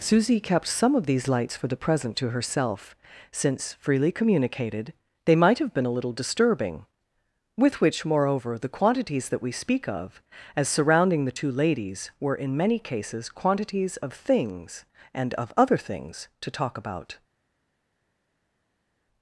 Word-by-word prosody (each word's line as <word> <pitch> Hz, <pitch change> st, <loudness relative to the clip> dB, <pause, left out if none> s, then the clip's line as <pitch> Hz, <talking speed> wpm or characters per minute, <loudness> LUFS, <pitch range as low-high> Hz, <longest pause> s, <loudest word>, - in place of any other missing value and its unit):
Susie 225 Hz, +1 st, +4 dB
kept 180 Hz, -5 st, 0 dB
some 245 Hz, +5 st, +3 dB
of 250 Hz, -, +2 dB
these 130 Hz, -2 st, 0 dB
lights 125 Hz, -3 st, 0 dB
for -, -, -4 dB
the 130 Hz, 0 st, -4 dB
present 140 Hz, -9 st, -1 dB
to 125 Hz, -, 0 dB
herself, 120 Hz, -2 st, -3 dB, 0.4 s
since, 140 Hz, -4 st, -1 dB
freely 145 Hz, +3 st, +1 dB
communicated, 130 Hz, -, 0 dB, 0.3 s
they 165 Hz, -, +7 dB
might 175 Hz, +8 st, +6 dB
have 285 Hz, -, -3 dB
been 135 Hz, -2 st, +1 dB
a 120 Hz, -, 0 dB
little 125 Hz, 0 st, -3 dB
disturbing; 220 Hz, -, 0 dB, 0.7 s
with 270 Hz, +2 st, +3 dB
which, 165 Hz, -4 st, +3 dB
moreover, 140 Hz, -6 st, +1 dB
the 130 Hz, +3 st, -8 dB
quantities 200 Hz, -, +1 dB
that -, -, -3 dB
we 125 Hz, -, -3 dB
speak 255 Hz, -, -2 dB
of -, -, -7 dB, 0.4 s
as 145 Hz, -2 st, +1 dB
surrounding 160 Hz, 0 st, +4 dB
the 125 Hz, -1 st, -5 dB
two 145 Hz, -3 st, -2 dB
ladies 125 Hz, -, -1 dB
were 140 Hz, -1 st, -1 dB
in 135 Hz, -1 st, -4 dB
many 215 Hz, +8 st, +2 dB
cases 115 Hz, -, -7 dB
quantities 195 Hz, -1 st, -1 dB
of 140 Hz, -4 st, -8 dB
things 100 Hz, -, -2 dB, 0.3 s
and 130 Hz, -2 st, -3 dB
of 120 Hz, 0 st, -5 dB
other 250 Hz, +2 st, +6 dB
things -, -, -10 dB
to -, -, -7 dB
talk -, -, -4 dB
about. -, -, -10 dB
145 Hz, 155 wpm, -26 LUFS, 125-195 Hz, 0.7 s, they